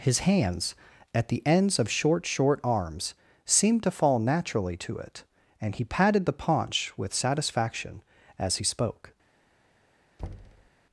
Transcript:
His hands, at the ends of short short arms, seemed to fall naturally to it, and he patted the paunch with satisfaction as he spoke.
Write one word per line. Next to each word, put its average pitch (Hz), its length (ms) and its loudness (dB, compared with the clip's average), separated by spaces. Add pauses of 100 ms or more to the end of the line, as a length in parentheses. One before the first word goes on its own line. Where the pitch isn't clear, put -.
His 127 180 2
hands, 101 540 0 (400)
at 117 140 0
the - 180 -2
ends 185 320 4
of 117 100 2
short 165 380 0
short 139 380 0
arms, 90 500 -2 (320)
seemed 220 380 2
to 190 80 2
fall 139 260 2
naturally 113 600 0
to - 200 -8
it, - 280 -14 (340)
and 107 160 -4
he 120 100 -4
patted 196 400 4
the 156 140 0
paunch - 580 -2
with 101 160 -4
satisfaction 123 920 -2 (340)
as 95 200 0
he 104 80 -6
spoke. - 480 -4 (1800)